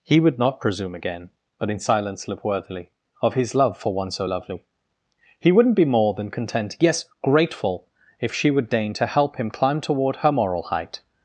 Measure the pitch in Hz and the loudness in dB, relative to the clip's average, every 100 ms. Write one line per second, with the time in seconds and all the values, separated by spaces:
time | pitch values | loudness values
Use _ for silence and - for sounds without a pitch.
0 | _ 156 160 123 123 - 110 92 95 90 | _ 4 4 2 0 0 -4 -2 -8 -6
1 | 92 87 87 _ _ _ 101 104 - 110 | -8 -8 -12 _ _ _ -6 -4 0 0
2 | 101 98 - 98 107 98 - 92 87 _ | -2 -8 -10 -8 -4 -4 -6 -12 -12 _
3 | _ _ 117 131 120 131 131 92 110 95 | _ _ 0 0 -2 2 0 0 -4 -4
4 | 95 - 92 92 - 90 _ _ _ _ | -6 -4 -4 -4 -6 -12 _ _ _ _
5 | _ _ _ _ 170 185 247 214 151 120 | _ _ _ _ 4 6 4 4 4 4
6 | 107 101 104 - 117 120 104 - 165 - | 2 0 -6 -6 -4 -4 -4 0 0 0
7 | - _ 131 147 165 - 101 90 _ _ | -8 _ 2 2 2 -2 -4 -4 _ _
8 | _ _ 120 - 147 139 117 117 107 104 | _ _ -6 0 2 2 0 -2 -2 -2
9 | 113 147 143 - 110 - - 151 - 139 | 0 0 0 -2 -8 0 0 0 -2 -2
10 | 135 131 151 139 98 87 - 85 85 - | -2 0 0 2 0 -2 -2 -4 -4 -16
11 | _ _ | _ _